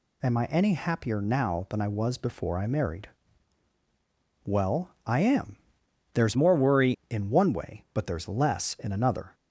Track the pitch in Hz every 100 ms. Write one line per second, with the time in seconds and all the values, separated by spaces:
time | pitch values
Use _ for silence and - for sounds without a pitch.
0 | _ _ 127 120 120 160 208 160 - 165
1 | 127 107 101 131 113 87 92 104 104 101
2 | 113 123 123 - 85 87 104 143 110 87
3 | - _ _ _ _ _ _ _ _ _
4 | _ _ _ _ - 101 95 135 180 _
5 | - 123 214 277 - - _ _ _ _
6 | _ 123 113 127 170 170 131 139 127 123
7 | _ 110 98 139 196 87 - - _ -
8 | - 82 - 104 143 101 - - 107 98
9 | 127 - 92 _ _